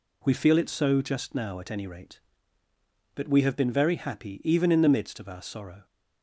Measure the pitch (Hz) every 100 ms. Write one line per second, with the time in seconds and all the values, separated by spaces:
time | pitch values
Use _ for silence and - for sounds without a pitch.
0 | _ _ - 127 151 160 - - 139 139
1 | 135 131 - 135 107 92 90 104 98 87
2 | - - _ _ _ _ _ _ _ _
3 | _ - 143 139 135 - 123 123 156 175
4 | 147 107 107 98 160 165 175 165 160 127
5 | 101 - 98 90 - 113 98 95 _ _
6 | _ _